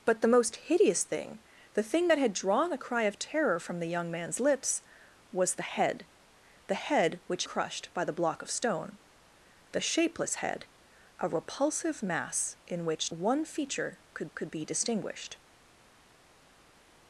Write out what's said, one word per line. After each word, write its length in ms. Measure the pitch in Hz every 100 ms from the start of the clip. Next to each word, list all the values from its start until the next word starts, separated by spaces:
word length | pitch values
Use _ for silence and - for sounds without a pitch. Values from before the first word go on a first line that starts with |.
But 180 | - 220
the 60 | 226
most 280 | 247 233
hideous 480 | - - 349 339 170
thing, 400 | - 151 - - - - -
the 100 | -
thing 260 | 214 330 349
that 100 | 302
had 160 | 262
drawn 380 | 185 190 220 349
a 60 | 269
cry 260 | - 240
of 160 | 214 208
terror 400 | - 302 277 175
from 200 | - 175
the 80 | 170
young 220 | 175 170
man's 300 | 165 165 160
lips, 420 | 262 269 - - - - - - -
was 240 | 185 180
the 80 | -
head, 440 | - - 165 - - - - - - - -
the 200 | 190 -
head 340 | 277 165 175 -
which 200 | 180
crushed 460 | - - 175 - -
by 120 | 180
the 80 | 170
block 300 | 156 165 170
of 80 | -
stone, 480 | - 233 165 165 - - - - - - - -
the 80 | -
shapeless 540 | - - 330 - -
head, 320 | - - - - - - - - -
a 100 | 180
repulsive 760 | 160 - - 285 - 330 294
mass 540 | 190 156 123 - - - -
in 180 | 175
which 280 | 165 156 -
one 320 | 165 190 285
feature 580 | 311 - 277 - 151 - -
could 180 | - 160
could 180 | - -
be 140 | 160
distinguished. 720 | 151 - - 220 - - - - - - - - - - - - - - - - - - - -